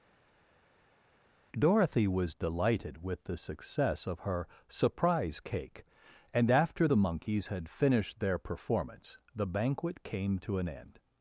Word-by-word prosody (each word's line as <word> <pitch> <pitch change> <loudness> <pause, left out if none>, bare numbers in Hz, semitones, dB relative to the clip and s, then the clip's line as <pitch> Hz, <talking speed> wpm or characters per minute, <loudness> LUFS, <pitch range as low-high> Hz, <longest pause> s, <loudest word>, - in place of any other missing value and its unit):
Dorothy 155 - +5
was 95 -3 0
delighted 85 - -1
with 90 0 -6
the - - -6
success - - -2
of - - -5
her 90 -3 -3 0.2
"Surprise 165 - +1
Cake," - - -7 0.5
and 120 0 +4
after 160 +4 +5
the 145 -6 +5
monkeys 100 +2 +1
had 90 -5 -6
finished 125 -8 +2
their 95 -4 +1
performance, - - -4 0.2
the 105 -2 -2
banquet 130 - -2
came 95 -1 -2
to 100 0 -3
an 90 -1 -1
end. 70 -6 -12
100 Hz, 130 wpm, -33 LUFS, 90-130 Hz, 0.5 s, Dorothy